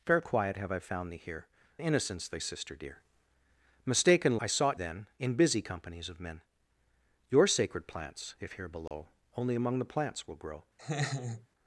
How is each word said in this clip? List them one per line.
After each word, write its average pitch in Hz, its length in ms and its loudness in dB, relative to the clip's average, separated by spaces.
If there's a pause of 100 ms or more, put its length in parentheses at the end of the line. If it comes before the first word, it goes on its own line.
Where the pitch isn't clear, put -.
Fair 170 160 6
Quiet, 98 360 0
have 95 140 -4
I 92 80 0
found 87 340 -4
thee 85 80 -12
here, 80 240 -10 (340)
Innocence, 139 460 0
thy 85 120 -8
sister - 360 -8
dear! 69 280 -12 (800)
Mistaken 143 540 6
I 107 100 -2
sought 139 320 2
then 87 340 -6 (100)
In 123 160 0
busy 131 260 4
companies 85 480 -10
of 85 100 -14
men; 82 220 -10 (880)
Your 151 180 8
sacred 92 400 0
plants, - 540 -12
if 95 120 -10
here 92 160 -10
below, 78 400 -10 (280)
Only 123 180 -2
among 120 220 0
the 120 160 -4
plants 147 340 -4
will 80 100 -12
grow. 78 280 -12 (1000)